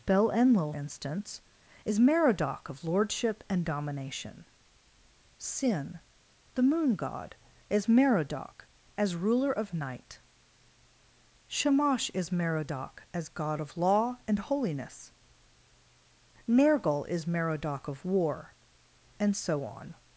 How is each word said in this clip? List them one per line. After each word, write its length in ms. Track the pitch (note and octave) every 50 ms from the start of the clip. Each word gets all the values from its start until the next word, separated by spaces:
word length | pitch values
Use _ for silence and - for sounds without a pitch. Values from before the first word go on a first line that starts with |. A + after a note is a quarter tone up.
| _
Bel 260 | - F#3+ G3 G#3+ A3+
Enlil, 420 | - G#3+ B3 C4 A#3+ G3 D#3 D3+
instance, 680 | C#3+ C#3+ C#3+ D3 - - - C#3 D3+ G3 - - - - _ _ _ _ _ _ - - -
is 140 | - G#3+ G3+
Merodach 680 | A#3+ C4 D#4 E4+ E4 C4 G3+ D#3 D#3 C3+ B2+ - - -
of 160 | C3+ C3+ -
lordship 580 | D#3+ E3+ G3 A3 G#3 - - - A3+ G#3+ - - -
and 160 | G3 F3+ E3
domination; 800 | E3 D3 D3 D3 D3 C#3+ C3+ C3+ C3+ - - - G#2 G2 - - _ _ _ _ _ _ _ _ _ _ _ _ _ _ _ _ _ _ _
Sin, 600 | - - - - C#4 B3+ G3+ D3 C#3 - - - _ _ _ _ _ _ _ _ _ _
the 100 | _ -
moon 320 | B3+ C4+ D#4 E4 D#4+ C#4 G#3
god, 420 | D3+ C#3 C3 - - F2 - - _ - - _ _ _ _
is 180 | G3 G#3 G3+ -
Merodach 800 | A3+ B3 C4+ C#4 A#3+ F3+ D3 C#3+ D3+ C3+ - - - - - _ _ _ _ - _ -
as 160 | G#3 G3 F3
ruler 360 | E3+ F3+ G#3+ A#3 B3+ C4+ C#4+
of 220 | - - A3 -
night; 460 | - D#3+ D3 C3 B2+ B2 _ _ - - _ _ _ _ _ _ _ _ _ _ _ _ _ _ _ _ _ _ _ _ _ _ _ _ _
Shamash 640 | _ - - - D4 C#4 C#4 D4 C#4+ C4+ A#3 - -
is 200 | - F#3 F3 -
Merodach 760 | F3+ F3 E3+ E3 D#3+ D#3 D#3 C#3 D3+ B2+ C3+ - _ - - _ -
as 140 | F3 D#3 -
god 320 | _ - D#3 D3+ D3+ D3+
of 140 | D#3 D3 -
law 440 | E3 F3 F#3 G3 G#3 A3+ B3 B3 - - -
and 120 | G#3 G#3
holiness; 680 | - - C#4 C#4+ C4 F3+ D3+ C#3 A#2+ - - - - - _ _ _ _ _ _ _ _ _ _ _ _ _ _ _ _ _ _ _ _ _ _ _ _ _ - -
Nergal 600 | - A3+ B3 C#4+ D4+ D4+ B3+ - E3+ D3 C#3+ - -
is 180 | F3 E3+ D3+
Merodach 600 | E3+ E3+ E3+ E3 E3 D#3 D3 - D#3 C#3+ C3 - -
of 160 | C#3 - -
war; 480 | F3+ F#3+ F#3+ E3+ D3+ C3+ - D#3 - - _ _ _ _ _ _ _ _ _ _ _ _ -
and 160 | G#3 G#3 G3
so 300 | - - - D#3+ C#3+ C#3
on. 300 | G#2 G#2+ A2+ A#2+ - E3 _ _ _ _